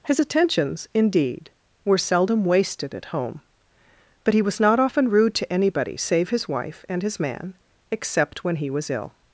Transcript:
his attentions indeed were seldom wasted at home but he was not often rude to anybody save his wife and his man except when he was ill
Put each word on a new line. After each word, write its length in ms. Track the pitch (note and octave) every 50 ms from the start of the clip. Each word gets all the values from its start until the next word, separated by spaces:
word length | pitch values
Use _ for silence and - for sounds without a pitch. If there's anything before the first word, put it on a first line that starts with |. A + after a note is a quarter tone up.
| _
his 160 | - C#4+ -
attentions 680 | D4 - - D#4 F4 E4+ - - D3 C#3 D#3+ E3 - _ _
indeed 560 | A3 A3 G#3+ F3 E3+ C#3+ B2 - - - - _ _ _ _ _ _ _
were 140 | G3+ G3 F3+
seldom 460 | - - F#3 F3 F#3 G3+ A3+ A3 G3
wasted 500 | F3 F3+ F#3+ G3 - - - D3 C#3 -
at 120 | C#3 -
home 360 | - - D3+ B2+ A#2 - D3+ _ _ _ _ _ _ _ _ _ _ _ _ _ _ _ _ _
but 100 | - G#3+
he 80 | A3
was 180 | G#3 G3+ - -
not 200 | G#3+ G#3 A3+ A#3+
often 280 | C4 C4 - D4+ C4+ A#3+
rude 260 | G3+ G#3+ A3 A3+ -
to 160 | - F#3 -
anybody 440 | F3+ F3+ G3 G3 - C#3+ B2+ - -
save 340 | - - - F#3 E3 F3 -
his 180 | A#3+ A#3 - -
wife 360 | D3 B2 B2 - D3+ - - -
and 140 | F#3 F3+
his 180 | F#3+ G#3+ G#3 -
man 340 | D#3+ C3+ A#2+ - - F#3 F#3 _ _ _ _ _ _ _
except 540 | A3+ G#3+ - - - E3+ D3 - - - -
when 120 | F3+ E3
he 140 | C#3+ D3+ C#3
was 200 | C3+ D3 D3+ -
ill 240 | C3+ A2+ G2+ C2 _ _ _ _